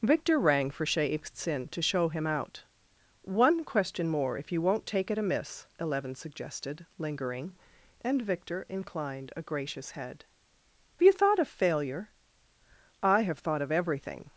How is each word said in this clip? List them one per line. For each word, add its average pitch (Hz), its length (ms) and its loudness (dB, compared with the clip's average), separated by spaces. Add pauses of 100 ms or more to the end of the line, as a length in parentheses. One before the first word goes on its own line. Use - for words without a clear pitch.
Victor 311 360 4
rang 143 320 4
for - 120 -4
Shaik 151 460 0
Tsin 139 400 -4
to - 100 -8
show 170 300 0
him 156 160 -2
out. 156 380 -2 (580)
"One 262 420 4
question 185 460 0
more, 139 260 0
if - 160 -8
you 170 80 0
won't 185 280 0
take 190 240 -2
it 208 80 0
amiss," 170 480 -4 (120)
Eleven 139 360 -2
suggested, 143 720 -10 (100)
lingering. 143 580 -4 (460)
And 262 180 0
Victor 185 480 -4
inclined 143 680 -6
a 165 80 -8
gracious 143 480 -6
head. 135 340 -10 (760)
"You 381 120 10
thought 403 260 2
of 330 80 2
failure?" 156 640 -2 (920)
"I 196 180 6
have 175 160 0
thought 156 240 0
of 139 80 -2
everything." 160 560 -2 (100)